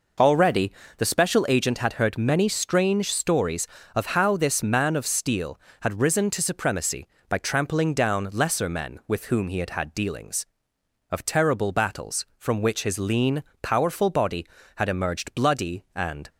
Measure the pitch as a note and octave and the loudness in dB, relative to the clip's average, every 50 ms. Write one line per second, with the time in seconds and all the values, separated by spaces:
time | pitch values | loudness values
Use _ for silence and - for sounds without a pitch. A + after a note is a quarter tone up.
0 | _ _ _ - B2+ C#3+ D3 D3+ F#3 F3+ A#2 G2+ F#2+ G2 - - - - - - | _ _ _ 4 4 6 6 6 4 4 4 2 0 0 -4 -12 -20 -20 -4 -2
1 | A#2 - - - E3+ F3+ - A3+ - - C3 B2+ - B2+ A#2+ - B2 A2+ - - | -2 0 4 2 2 4 4 2 4 4 2 2 4 0 -2 0 -2 -4 0 2
2 | A#2 G#2+ - - A2+ B2 D3 F3 G3+ G#3+ - - - - F3 F3+ F#3 F#3+ G3 G3+ | 0 0 2 0 0 2 2 2 2 0 0 -4 -2 0 2 2 2 2 2 0
3 | G3 - - - - - E3+ D3 G2 E2+ D#2+ - - - - - - - - A2+ | 0 -2 -4 -2 0 2 2 2 2 0 -2 -4 -6 -8 -10 -20 -20 -4 -4 -4
4 | - - - F3 F#3+ G#3 G3+ F3+ D#3 C#3 - - - G#2+ A#2 B2+ C#3 D3+ D#3+ D3 | -4 0 0 2 2 2 2 2 0 0 0 0 0 2 2 2 2 2 0 -2
5 | B2 - - - - - A#2 F#2+ E2 C#2+ - _ _ - - _ - A2+ G2+ G2+ | -2 -2 -4 -2 0 0 0 0 -2 -6 -8 _ _ -20 -20 _ -4 -4 0 2
6 | B2+ D#3+ - G#3+ G3+ G#3 - - - - E3+ - - D3 G#2 F2 - - D2 B1+ | 2 2 2 2 0 0 0 -2 -2 -4 -4 -2 -2 -2 -2 0 -2 -4 -6 -6
7 | - _ _ _ _ _ G2+ F#2+ - - - C3+ D3 - D#3 D#3 D#3+ D#3+ D3 C3 | -10 _ _ _ _ _ -4 -2 -2 -2 -2 -2 -2 0 0 0 0 2 2 2
8 | B2 A2 G2+ G2 G2 F#2+ G2 G#2+ D3 E3+ - - G#2+ E2+ E2+ E2 D2 B1 B1+ F2+ | 2 2 2 0 -2 -4 -2 -2 0 0 0 -2 -2 -2 -2 -4 -6 -8 -10 -14
9 | _ - G#2+ G2 - - B2 A2 G2 F2 F#2+ F#2 F2 - - F2 D#2 D#2 _ G#2+ | _ -4 -4 -4 0 0 0 0 0 0 -2 -4 -4 -4 -4 -6 -6 -4 _ -2
10 | G#2 G2 D2+ A1+ G#1+ - - - - _ _ _ _ _ _ _ _ _ _ _ | -2 -2 -4 -6 -10 -6 -6 -6 -6 _ _ _ _ _ _ _ _ _ _ _
11 | _ _ F2+ F2+ - - - D#3 D#3+ D#3 C3+ G2+ G#2+ G2+ F#2 A2 A2 G2 - - | _ _ -8 -6 -6 -2 0 2 2 2 2 0 0 0 0 0 0 0 -2 -8
12 | B1 G#1 - - - _ _ _ - - A#2 G#2 G#2 A2+ A2 - - A2 F2+ G#2 | -10 -8 -8 -8 -8 _ _ _ -4 -2 -2 2 0 0 0 0 -4 -4 -4 -2
13 | G2 G2 A2+ A#2+ B2 C3 C#3 D3 - _ _ _ - - A2 A#2 D3+ E3+ - - | -2 0 0 2 2 0 0 -2 -6 _ _ _ -4 0 0 2 2 0 0 0
14 | G3+ G3 E3 D3 A2+ F#2+ F2 F2 F2 _ - - - - _ - G#2+ G2+ F#2+ F#2 | -2 0 2 0 0 0 -2 -6 -8 _ -18 -20 -20 -20 _ -2 -2 0 0 0
15 | F#2 F2+ F2 - - - _ A#2+ B2 D3 D3 A#2+ G2 E2+ F2 F#2 _ _ _ G2 | 0 -2 -2 -4 -8 -8 _ 0 0 0 0 0 -4 -6 -6 -10 _ _ _ -6
16 | F2+ E2 D2+ D2 D2 - _ | -6 -6 -6 -10 -14 -16 _